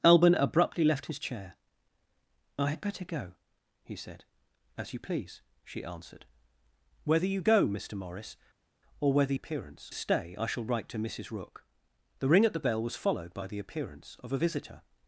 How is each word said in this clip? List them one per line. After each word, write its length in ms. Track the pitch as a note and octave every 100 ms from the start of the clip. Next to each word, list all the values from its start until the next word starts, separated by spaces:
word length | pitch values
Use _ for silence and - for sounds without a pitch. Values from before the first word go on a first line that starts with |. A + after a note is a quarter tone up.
Alban 300 | E3+ E3+ F3
abruptly 500 | F3 C#3 E3 E3+ -
left 220 | D#3 C#3
his 140 | - D3
chair. 360 | - A2+ F#2+ - _ _ _ _ _ _ _ _ _ -
"I 140 | C#3+
had 100 | D3+
better 240 | G3+ -
go!" 280 | F3+ D#3+ F2+ - _ _ _ _
he 120 | -
said. 300 | G2+ - F2+ _ _ _ _ _ -
"As 160 | -
you 60 | B2
please," 420 | - E3 F#2 - _ _
she 220 | - -
answered. 400 | E2 E2+ - - - _ _ _ _ _ _ _
"Whether 240 | - D#3+ F#3+
you 140 | F#3+
go, 260 | E3 A3 B2+
Mister 280 | G2+ -
Morris, 400 | G2+ F#2 F2+ - - _ _ _ _ _ -
or 120 | C#3+
whether 220 | C#3 C#3
appearance 580 | C3+ - D3 D#2 D2 -
stay, 460 | - - E3+ E2+ F2+
I 80 | A2
shall 180 | -
write 240 | A2+ A#2 -
to 80 | A2+
Missus 340 | A2 - G#2+
Rook." 320 | G#2+ F2+ - _ _ _ _ _ _
The 80 | C3
ring 160 | F3+
at 80 | A3
the 80 | G3
bell 200 | B2+ A2
was 160 | A#2 -
followed 380 | G3+ B2 E2+
by 140 | G2 F#2+
the 100 | G2+
appearance 580 | - D#3+ A2 D2 - -
of 120 | A#2
a 60 | C3
visitor. 440 | D#3+ D#3 - - _ _